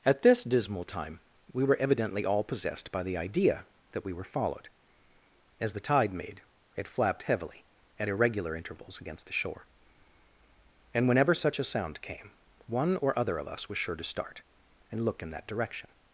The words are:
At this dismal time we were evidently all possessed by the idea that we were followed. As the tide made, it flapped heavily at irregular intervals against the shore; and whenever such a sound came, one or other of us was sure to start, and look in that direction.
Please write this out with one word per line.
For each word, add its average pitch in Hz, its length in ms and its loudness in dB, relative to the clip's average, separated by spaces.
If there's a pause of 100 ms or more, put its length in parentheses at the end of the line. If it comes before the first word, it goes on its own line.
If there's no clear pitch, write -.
At 135 200 4
this 247 200 8
dismal 104 400 2
time 80 360 -8 (340)
we 127 100 0
were 139 140 4
evidently 107 480 0
all 101 180 2
possessed - 480 -6
by 92 120 -4
the 92 140 -4
idea 101 480 2 (260)
that 104 120 -6
we 95 100 -6
were 85 100 -8
followed. 101 440 -4 (920)
As 110 140 -4
the 104 100 -8
tide 120 320 2
made, 87 260 -10 (380)
it 101 100 -6
flapped 104 360 0
heavily 95 420 -4 (320)
at 104 100 -2
irregular 101 480 2
intervals - 460 -10
against 82 240 -12
the - 80 -12
shore; - 340 -6 (1300)
and 120 120 2
whenever 135 280 6
such 156 260 0
a 131 60 -2
sound 85 340 -4
came, - 320 -14 (340)
one 143 300 0
or 135 240 0
other 95 180 0
of 73 100 -6
us 80 200 -10
was 101 100 -8
sure 85 180 -4
to 80 80 -8
start, - 380 -8 (480)
and 113 140 -4
look 110 180 -2
in 80 100 -8
that 78 160 -12
direction. - 420 -6 (240)